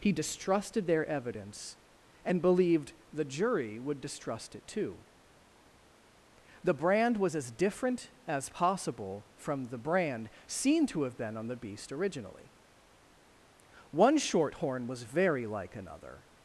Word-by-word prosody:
He 205 - +5
distrusted 195 +5 0
their 160 -3 +4
evidence 115 -8 -6 0.5
and 180 0 +2
believed 180 -4 +5 0.2
the 155 +1 -1
jury 140 - -1
would 140 +2 -5
distrust 145 +1 -8
it - - -16
too. - - -5 1.6
The 180 - +4
brand 210 - +4
was 185 -5 +1
as 135 -6 -4
different 210 - -1 0.2
as 135 -2 -2
possible 160 - -1
from 140 -4 -4
the 130 +2 -9
brand 140 -5 0 0.2
seen 295 +2 +4
to 155 -9 -1
have 125 -1 -6
been 110 -2 -5
on 110 +1 -7
the 125 - -5
beast 110 0 -11
originally. 135 - -5 1.4
One 220 - +7
short 190 - +2
horn 130 -2 -3
was 125 0 -7
very 145 - +2
like 105 -4 -7
another. - - -14
150 Hz, 135 wpm, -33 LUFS, 120-185 Hz, 1.6 s, One